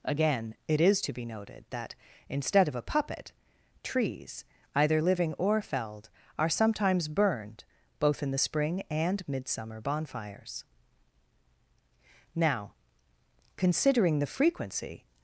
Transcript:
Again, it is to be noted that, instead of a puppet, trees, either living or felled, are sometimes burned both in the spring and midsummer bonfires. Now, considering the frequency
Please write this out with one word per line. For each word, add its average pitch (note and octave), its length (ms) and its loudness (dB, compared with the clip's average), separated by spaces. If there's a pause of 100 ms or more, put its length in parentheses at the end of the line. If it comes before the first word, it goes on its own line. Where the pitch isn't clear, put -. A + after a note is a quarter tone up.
Again, C#3 520 0 (120)
it D#3 140 2
is G3 200 6
to - 120 -4
be B2 120 -6
noted A2+ 460 -10
that, A#2+ 240 -8 (340)
instead D#3 400 2
of B2+ 60 -6
a B2 60 -2
puppet, - 500 -4 (520)
trees, B2+ 640 -4 (300)
either D3+ 260 4
living E3+ 400 2
or G#3 220 2
felled, G#2+ 480 -6 (280)
are E3 120 0
sometimes F#3+ 600 2
burned D3 540 0 (360)
both D3+ 220 2
in C#3 80 0
the C3+ 100 0
spring D3+ 540 0
and E3 340 0
midsummer A2+ 540 -6
bonfires. A2 840 -6 (1700)
Now, C3+ 360 0 (840)
considering F3+ 640 4
the C#3+ 80 0
frequency G2 760 -2 (180)